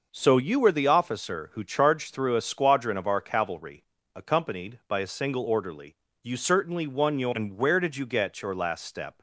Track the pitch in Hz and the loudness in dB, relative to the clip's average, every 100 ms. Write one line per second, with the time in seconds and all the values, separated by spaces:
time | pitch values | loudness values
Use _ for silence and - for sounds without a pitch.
0 | _ - 143 131 143 277 233 151 139 165 | _ 2 4 6 4 4 4 4 4 4
1 | - 110 - 85 78 - 101 - 143 160 | 2 -8 -6 -8 -8 -10 -6 4 4 4
2 | - - 135 117 - - 135 139 120 95 | -4 -4 0 0 -2 0 4 4 2 -4
3 | 95 101 - 113 101 82 76 73 _ _ | -2 -2 0 -2 -2 -6 -12 -16 _ _
4 | _ 95 - 160 156 95 95 120 _ 101 | _ -20 -2 0 0 -10 -10 -16 _ -4
5 | 95 - 139 127 117 110 92 76 71 _ | -4 -4 -4 -4 0 -2 -2 -12 -18 _
6 | _ _ 120 123 - 185 165 175 151 131 | _ _ -10 -6 2 2 2 -6 -6 0
7 | 151 143 123 117 107 95 135 180 175 135 | 0 0 -2 -2 -6 0 2 2 0 -6
8 | 127 117 95 - 104 92 87 82 - - | -2 0 -2 -4 -6 -4 -4 -4 -10 -10
9 | 71 _ | -12 _